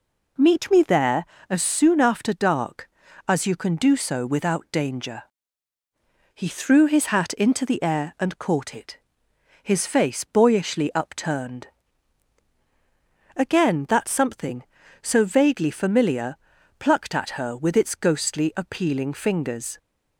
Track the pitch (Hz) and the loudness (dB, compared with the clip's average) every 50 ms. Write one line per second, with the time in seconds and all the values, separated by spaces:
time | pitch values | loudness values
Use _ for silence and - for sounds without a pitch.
0 | _ _ _ _ _ _ _ - 269 330 349 - - - 392 359 320 - 180 156 | _ _ _ _ _ _ _ 4 4 4 4 2 0 4 4 4 6 4 2 2
1 | 135 123 123 151 175 _ - - - _ 190 170 - - - - 294 320 349 302 | 4 2 0 0 -2 _ -20 -20 -6 _ -4 -2 -2 -4 0 4 4 4 6 4
2 | 262 240 220 - - - 202 _ 202 190 165 135 117 - - - - _ _ _ | 4 2 2 0 -4 -6 -2 _ 0 0 2 0 -2 -6 -8 -18 -20 _ _ _
3 | _ - - - _ - 190 165 - 196 180 - - 190 170 156 - 277 277 254 | _ -20 -20 -10 _ 0 0 0 0 -2 -4 -2 -2 -4 -2 2 4 2 2 2
4 | - - 143 127 123 123 143 147 160 175 160 - - _ - 160 147 135 131 127 | 0 -6 -4 -4 -2 -2 -2 -2 0 -2 -4 -4 -6 _ -4 -4 -2 -2 -6 -8
5 | 123 127 113 110 - _ _ _ _ _ _ _ _ _ _ _ _ _ _ _ | -10 -10 -14 -14 -18 _ _ _ _ _ _ _ _ _ _ _ _ _ _ _
6 | _ _ _ _ _ _ _ - 196 170 - - - - 262 294 311 294 294 302 | _ _ _ _ _ _ _ -8 -8 -8 -8 -8 0 4 6 6 6 6 4 2
7 | - - 214 196 185 - - - 202 240 262 - 262 240 247 - - 165 160 151 | 2 2 0 0 0 -2 -2 0 0 0 2 0 -2 -2 -2 -2 0 -2 -2 -2
8 | 147 165 _ - 190 185 - _ - - 175 139 - - - 110 - - - _ | -4 -6 _ -6 -6 -6 -6 _ -2 -2 -2 -2 -2 -8 -16 -16 -18 -18 -20 _
9 | _ _ _ _ _ _ _ _ _ _ _ _ _ - 202 170 - - - 285 | _ _ _ _ _ _ _ _ _ _ _ _ _ -2 0 0 0 0 0 0
10 | 196 131 - - - _ - 214 226 240 226 196 170 - - 165 147 - - 160 | 0 0 -2 -8 -12 _ 2 4 4 4 4 2 -2 -4 -4 -4 -4 -2 -2 -4
11 | - _ - - - 175 147 135 127 123 127 123 - - _ _ _ _ _ _ | -6 _ -12 -10 -6 -4 -4 -4 -6 -10 -12 -14 -16 -18 _ _ _ _ _ _
12 | _ _ _ _ _ _ _ _ _ _ _ _ _ _ _ _ _ _ _ _ | _ _ _ _ _ _ _ _ _ _ _ _ _ _ _ _ _ _ _ _
13 | _ _ _ _ _ _ _ - 269 _ - 330 339 254 175 147 139 - 135 135 | _ _ _ _ _ _ _ -4 -2 _ 2 2 4 4 2 0 0 0 -2 -2
14 | - - - - - 117 117 - - - 120 123 - _ _ _ _ - - _ | 0 -2 -2 -2 -2 -2 -2 -8 -8 -8 -8 -10 -14 _ _ _ _ -20 -20 _
15 | - - - 233 214 185 - 262 285 294 277 - 165 147 - - - 190 202 247 | -8 0 2 2 2 4 4 4 4 4 2 0 -2 -4 -2 -2 -2 0 2 2
16 | 247 185 131 120 117 123 139 _ _ _ _ _ _ _ _ _ - 285 311 - | 2 2 0 -2 -6 -8 -10 _ _ _ _ _ _ _ _ _ 0 0 0 0
17 | - - - 147 - - - - 127 120 120 123 147 165 170 220 - - - _ | 0 -6 -6 -6 -6 -6 -8 -8 -8 -8 -6 -2 -2 2 2 2 0 0 -6 _
18 | - 180 156 143 - - - 151 151 160 - - 180 _ - - 190 156 143 135 | 0 0 0 0 -4 -6 -2 -2 -4 -2 -2 -6 -10 _ -8 -4 -2 -2 -2 -2
19 | 135 139 143 - - 214 196 170 139 127 120 117 117 - - - _ _ _ _ | -4 -6 -8 -4 -2 -2 -2 0 -2 -4 -6 -8 -10 -12 -14 -14 _ _ _ _
20 | _ _ _ | _ _ _